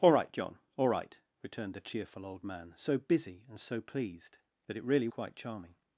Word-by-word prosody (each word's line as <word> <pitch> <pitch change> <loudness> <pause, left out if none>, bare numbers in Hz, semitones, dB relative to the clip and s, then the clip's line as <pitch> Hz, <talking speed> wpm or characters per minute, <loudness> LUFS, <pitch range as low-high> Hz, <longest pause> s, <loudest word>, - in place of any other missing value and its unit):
"All 175 -2 +13
right, 145 - +6
John, - - -3 0.2
all - - +7
right!" - - 0 0.2
returned - - -6
the - - -7
cheerful 95 - -6
old 95 0 -10
man, 85 -3 -8
so 140 - +2
busy 130 - +2
and 110 -4 -13
so 115 -1 -3
pleased, 105 -13 -5 0.3
that 105 - -6
it 110 - -6
really 135 -1 +5
quite 115 - -5
charming. 95 -8 -8
110 Hz, 200 wpm, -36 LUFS, 95-135 Hz, 0.3 s, All